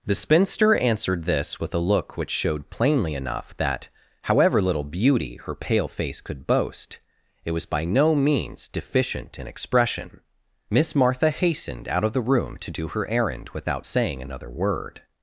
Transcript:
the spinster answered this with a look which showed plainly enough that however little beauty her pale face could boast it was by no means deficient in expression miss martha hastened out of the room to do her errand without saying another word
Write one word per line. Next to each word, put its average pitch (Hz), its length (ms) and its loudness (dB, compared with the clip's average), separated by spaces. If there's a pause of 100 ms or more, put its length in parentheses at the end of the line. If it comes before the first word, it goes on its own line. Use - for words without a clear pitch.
the 101 120 2
spinster 196 600 4
answered 101 500 0
this 76 340 0
with 82 160 -4
a 85 100 2
look 92 320 0
which 80 140 -4
showed 78 400 -2
plainly 117 420 0
enough 64 440 -6
that 69 320 -2 (340)
however 135 360 4
little 87 240 2
beauty 80 600 0
her - 100 -6
pale 101 340 0
face 73 340 -4
could 67 260 -8
boast - 500 -2 (480)
it 82 60 -2
was 82 160 -2
by 78 180 -2
no 139 300 2
means 135 520 0
deficient - 680 -4
in - 80 -8
expression - 760 -2 (500)
miss 123 240 2
martha 131 340 4
hastened 151 580 -2
out 87 160 0
of 110 100 0
the 131 80 0
room 107 380 0
to - 120 -8
do 80 160 -4
her 104 220 -4
errand 78 400 -2
without 73 360 -4
saying 82 400 -2
another 65 280 -8
word 76 520 -4 (200)